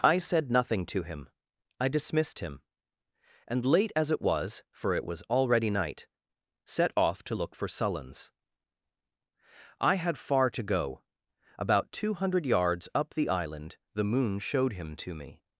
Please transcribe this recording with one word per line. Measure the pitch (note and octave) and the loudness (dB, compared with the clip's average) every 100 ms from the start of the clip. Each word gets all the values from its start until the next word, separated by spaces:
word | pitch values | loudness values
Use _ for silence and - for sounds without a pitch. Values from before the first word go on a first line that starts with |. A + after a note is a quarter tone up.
I | C#3 F3+ | 4 2
said | - E3 C#3 | 2 0 4
nothing | B2 B2 G#2 F2 | 2 4 -2 0
to | G2 | -4
him; | E2 D2+ B1+ _ _ _ _ _ | -4 -10 -12 _ _ _ _ _
I | C3 | -2
dismissed | D3 - D#3+ D#3 - | 0 0 0 -2 -6
him; | E2 C#2 _ _ _ _ _ _ _ _ - | -8 -10 _ _ _ _ _ _ _ _ -4
and | B2+ | 0
late | B2 E3+ A3 | 4 4 4
as | D#3 D3+ | 0 0
it | D#3 | 2
was, | F#2+ D#2+ F2+ - _ | 2 2 -2 -8 _
for | - G2+ | -4 0
it | F2 | 0
was | B1 E2+ | -2 -8
already | - B2+ C3 A#2 A2 | 0 0 4 2 2
night, | G2+ D#2+ - - _ _ _ _ _ | 0 -2 -6 -16 _ _ _ _ _
set | - - E3+ - | -8 0 0 2
off | F2 E2+ | 2 0
to | - | -6
look | G#2+ E2+ - | -4 -4 -4
for | G2 | -6
Sullens. | - G#2+ E2 C2 - - _ _ _ _ _ _ _ _ _ _ _ _ - - _ | -2 -2 -2 -8 -12 -12 _ _ _ _ _ _ _ _ _ _ _ _ -20 -20 _
I | C3 | 0
had | F#3 E3+ D3+ | 2 -2 -4
far | - C3+ C3 | 0 2 2
to | - | 0
go: | G2+ F#2 C#2 C2 _ _ _ _ _ - | 0 0 0 -6 _ _ _ _ _ -6
about | G2 G#2 - | 2 2 2
two | - G#3+ | -4 -4
hundred | F#3 F#3 F3+ | 0 0 0
yards | D3 G2+ F2+ F2 - | 2 4 4 0 -2
up | C3+ D3+ | -4 -2
the | - B2 | -2 0
island, | F#2 D#2+ D2+ D#2 - _ | 0 -2 -6 -10 -14 _
the | G#2 | -2
moon | G2+ B2 A#2 G2 | 0 2 0 -2
showed | - C3+ C3 | -2 0 0
him | F#2 D#2+ D#2 | -2 -8 -8
to | - | -8
me. | E2 C#2+ - _ | -8 -10 -16 _